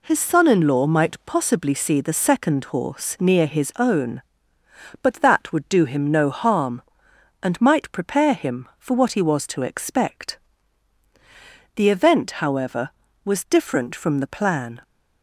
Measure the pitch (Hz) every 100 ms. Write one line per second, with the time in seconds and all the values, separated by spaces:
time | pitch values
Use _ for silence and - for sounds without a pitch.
0 | - 320 - 349 330 202 151 127 143 160
1 | 165 - - 339 - 180 139 - - 147
2 | 147 160 - 277 - 139 - 131 123 -
3 | - - 180 185 151 156 139 - 247 175
4 | 120 135 _ _ _ _ _ - - -
5 | 254 - 269 202 - 160 - 190 147 143
6 | 143 156 143 - 233 196 131 120 _ _
7 | _ _ _ _ 190 175 233 302 - -
8 | 175 285 302 220 139 123 127 _ - 254
9 | 247 214 165 147 - - 131 - - -
10 | 202 _ - - _ _ _ _ _ _
11 | _ _ _ - - - _ - 202 196
12 | 320 311 - - 151 135 131 120 131 _
13 | _ _ 202 202 - 339 - 262 120 -
14 | 175 143 135 - 202 156 120 117 _ _
15 | _ _